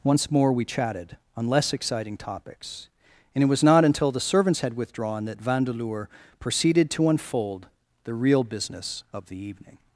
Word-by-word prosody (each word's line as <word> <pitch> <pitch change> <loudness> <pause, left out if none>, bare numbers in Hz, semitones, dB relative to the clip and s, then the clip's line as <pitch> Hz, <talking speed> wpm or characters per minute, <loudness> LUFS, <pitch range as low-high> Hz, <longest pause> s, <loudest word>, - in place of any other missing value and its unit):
Once 145 +1 +2
more 140 -2 +4
we 120 -2 -1
chatted 95 -9 -6 0.2
on 115 0 -4
less 145 +3 +2
exciting 110 -6 -4
topics, - - -12 0.5
and 140 - +3
it - - +5
was 140 +1 +1
not 160 +1 +8
until 145 -1 +2
the 130 - -5
servants 190 +1 +2
had 130 -4 -4
withdrawn 110 -2 -6
that 110 -1 -10
Vandeleur 120 -4 -3 0.3
proceeded 165 -1 +2
to 160 +1 +1
unfold 105 - -3 0.4
the 115 - -8
real 130 +3 +3
business 110 -3 -7
of - - -12
the 95 - -14
evening. 100 0 -14
125 Hz, 170 wpm, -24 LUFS, 110-145 Hz, 0.5 s, not